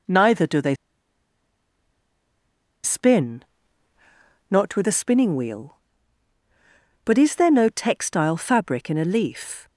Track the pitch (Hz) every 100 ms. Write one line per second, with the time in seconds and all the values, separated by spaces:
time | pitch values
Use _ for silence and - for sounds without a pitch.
0 | - 180 214 220 160 151 139 139 _ _
1 | _ _ _ _ _ _ _ _ _ _
2 | _ _ _ _ _ _ _ _ - -
3 | 254 240 120 120 _ _ _ _ _ _
4 | _ _ _ _ _ 196 - - 196 -
5 | - 247 240 143 117 107 131 _ _ _
6 | _ _ _ _ _ _ _ _ _ _
7 | - 226 294 - 349 277 226 - 233 -
8 | - 180 156 165 - 156 - 123 - 156
9 | 165 220 170 - - - -